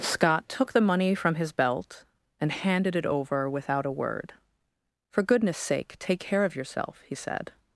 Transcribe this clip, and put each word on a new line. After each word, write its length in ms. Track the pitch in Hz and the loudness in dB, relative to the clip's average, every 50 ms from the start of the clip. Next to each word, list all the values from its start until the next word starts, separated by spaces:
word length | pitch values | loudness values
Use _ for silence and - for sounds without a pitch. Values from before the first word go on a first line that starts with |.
Scott 480 | - - - - - 165 160 165 - - | -2 -4 0 4 4 4 4 2 0 -8
took 240 | - - 262 - - | -2 -2 -2 2 4
the 80 | 240 | 4
money 320 | 214 196 180 185 185 185 196 | 4 6 4 4 2 2 0
from 220 | - - 170 165 | 2 2 0 0
his 160 | 165 165 156 | 0 -4 -2
belt, 540 | - - 131 127 123 - - _ - - - _ _ _ _ _ _ _ | 0 0 2 2 0 -2 -6 _ -18 -20 -20 _ _ _ _ _ _ _
and 120 | 151 156 | -2 -2
handed 440 | - - - 196 185 185 190 190 175 | -2 0 0 0 2 2 0 0 0
it 100 | 175 156 | 0 0
over 420 | - 147 143 135 - 143 139 135 | 0 -2 -2 -2 -2 -2 -2 -2
without 380 | 135 135 143 139 - 139 139 139 | -2 -4 -4 -2 0 -2 0 0
a 60 | 139 | -2
word. 420 | 135 139 127 117 110 - - - - _ _ _ _ _ _ _ _ _ _ _ _ _ _ _ | -4 -2 -4 -4 -4 -6 -8 -12 -18 _ _ _ _ _ _ _ _ _ _ _ _ _ _ _
'For 100 | - 214 | -2 -2
goodness 380 | 196 - 247 247 226 185 160 - | 2 4 4 4 4 0 0 -4
sake 360 | - - 143 135 - - - _ | -2 -2 -2 -2 -2 -8 -14 _
take 200 | - - 185 180 | -2 -2 -2 -2
care 240 | - - 202 196 202 | 0 -2 0 0 0
of 120 | 190 - | 0 -2
yourself,' 480 | 139 131 - - - - - - - - | -6 -10 -6 -6 -6 -6 -6 -10 -20 -12
he 80 | - 139 | -12 -10
said. 400 | - - - - - - - _ _ _ _ _ | -8 -6 -6 -6 -6 -6 -10 _ _ _ _ _